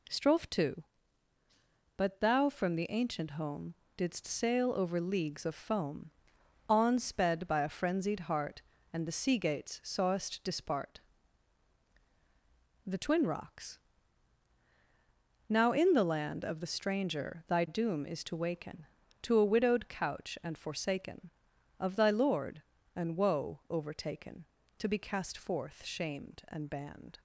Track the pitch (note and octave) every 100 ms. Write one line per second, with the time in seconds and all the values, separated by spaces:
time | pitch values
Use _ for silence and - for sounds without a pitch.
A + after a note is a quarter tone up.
0 | - - C#4 E4 - - D3 - - _
1 | _ _ _ _ _ _ _ _ _ -
2 | G3 G3 A3 B3+ C#4+ - F#3 E3 E3+ A3
3 | A#3+ - D#3+ D3 D3+ D3 E3 - _ -
4 | F3+ - - - A#3 B3 B3 - F3+ F3
5 | F3 G3 D#3 D3 E3 D#3 - G#3+ C#3+ D3+
6 | D#3 _ _ _ _ _ - G#3+ A#3 B3
7 | - - F3+ E3 F3 D3+ D3 - F3+ F#3+
8 | F#3+ G#3 E3 D3+ D3 - _ _ _ E3
9 | D#3+ - - B3 E3 C#3+ - - - -
10 | F#3 F#3+ - - - - - C#3+ - -
11 | _ _ _ _ _ _ _ _ _ _
12 | _ _ _ _ _ _ _ _ - F#3
13 | - E4 G#3+ D3+ - - - - _ _
14 | _ _ _ _ _ _ _ _ _ _
15 | _ _ _ _ _ A3 A#3 B3+ F4+ D4
16 | F3 D#3 D3+ E3 - D#3+ E3 - G3 G3
17 | F#3 D3+ - E3+ - F3 E3+ G#3+ A3+ D#3
18 | C#3 E3 - E3 E3+ F3 - F#3 D#3 _
19 | _ _ - A3+ G#3 A3+ A#3+ A#3+ - -
20 | D3+ - - - E3 D#3 D#3 C#3+ - F#3+
21 | - - E3+ _ _ _ _ _ F#3 G3
22 | G#3+ G#3 C#4 E3 A#2+ D#3 _ _ _ -
23 | E3 E3 G3+ D3+ - D3+ _ E3 D3 D#3
24 | D#3 - - - D#3+ _ _ _ G#3 G#3
25 | - G3 F3+ - - E3 C#3 - - -
26 | E3 C#3+ - - - D#3 D3 C#3+ D3 -
27 | F3 -